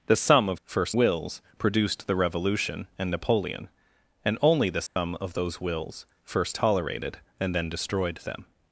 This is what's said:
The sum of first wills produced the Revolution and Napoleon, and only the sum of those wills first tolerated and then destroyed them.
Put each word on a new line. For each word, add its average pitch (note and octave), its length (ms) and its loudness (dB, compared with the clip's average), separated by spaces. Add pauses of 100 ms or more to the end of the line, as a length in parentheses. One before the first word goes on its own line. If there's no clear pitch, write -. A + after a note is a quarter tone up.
The - 80 6
sum B2 340 4
of F#2 140 -4
first - 320 -2
wills F2+ 480 0 (160)
produced G#2+ 480 2
the G2+ 80 0
Revolution F2+ 720 0 (140)
and F#2 100 -2
Napoleon, - 580 -2 (560)
and G#2+ 180 0
only D3 280 4
the F#2 120 -2
sum E2+ 340 -2
of F#2 180 -8
those F2+ 260 -4
wills E2 460 -6 (160)
first - 320 -2
tolerated E2 640 0 (220)
and F#2+ 140 0
then E2+ 140 0
destroyed E2+ 500 -2
them. - 280 -10 (260)